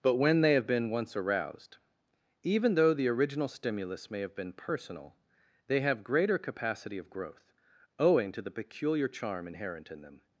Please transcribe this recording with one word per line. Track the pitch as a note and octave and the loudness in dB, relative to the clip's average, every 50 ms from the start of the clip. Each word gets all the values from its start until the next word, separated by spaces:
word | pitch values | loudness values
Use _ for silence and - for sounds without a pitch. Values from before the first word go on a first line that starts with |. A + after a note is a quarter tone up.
But | - C3 B2 | 4 4 4
when | B2 C#3 D3+ E3 E3 | 6 4 4 6 6
they | D#3 D3+ C#3+ | 6 6 6
have | C3+ A2 | 4 4
been | A2+ B2 A#2+ A#2 A2+ | 2 0 0 2 0
once | A2 A#2 A2+ - - | -2 -2 -4 -4 -4
aroused, | G#2 F2+ G2 G2+ F#2+ D#2+ C#2+ D2+ - - _ - - _ _ _ _ _ _ _ _ _ _ _ _ _ | -2 0 2 0 0 0 -4 -8 -14 -18 _ -20 -20 _ _ _ _ _ _ _ _ _ _ _ _ _
even | E3+ G3+ A3 A3 A#3+ F#3+ | 0 0 2 2 2 4
though | D#3+ D#3+ D#3+ D#3+ | 6 6 4 4
the | C#3 C3 | 4 2
original | B2 A#2+ A#2 C#3 D3 C#3 D3 D3 | 0 2 2 0 0 0 -4 -4
stimulus | C3 - - - A#2+ G#2+ G2+ F#2+ F2+ F#2 F2 - - | -4 -4 -6 -4 -4 -2 -2 -4 -6 -8 -10 -10 -8
may | G#2+ G2+ | -6 -6
have | G2+ F#2+ F#2+ | -6 -6 -6
been | - F#2 F2+ F2 | -8 -8 -8 -10
personal, | - - - E3 - - - F2+ D#2 C#2+ D2 _ _ _ _ _ _ _ _ _ _ _ | -10 -6 -6 -6 -6 -6 -12 -12 -12 -14 -16 _ _ _ _ _ _ _ _ _ _ _
they | - C3+ C#3 | -2 -2 0
have | C3+ C#3+ C3 A2 G2+ | 2 0 -2 -2 -2
greater | - B2 D#3 F#3 G3+ G3 - | 0 2 2 2 2 0 -2
capacity | - - - - A#2+ A2+ G#2+ - - G#2 G2+ | -4 -8 -8 -4 -4 -4 -4 -4 -8 -8 -8
of | F#2+ E2+ - | -8 -10 -10
growth, | - F#2+ F2+ D2+ - _ _ _ _ _ _ _ _ _ - _ _ - | -8 -8 -8 -8 -10 _ _ _ _ _ _ _ _ _ -20 _ _ 2
owing | C#3+ F3 F3+ C3 G#2 F#2+ | 4 4 4 4 2 0
to | F#2 A#2 | -6 -8
the | G2 - | -8 -8
peculiar | - A#2 G#2+ _ - - D3 D3+ D#3 D3+ C#3 | -8 -8 -10 _ -10 -4 -2 -2 0 0 -2
charm | C3 B2+ - B2+ G#2+ G2 F2+ F2 | -4 -4 -6 -6 -4 -4 -6 -8
inherent | F2 E2+ F2+ G#2+ F#2+ F2 D#2+ D#2+ - | -10 -10 -8 -8 -8 -8 -10 -12 -14
in | E2 D2+ | -14 -14
them. | D2 C#2+ D2 - _ _ _ _ | -14 -18 -20 -20 _ _ _ _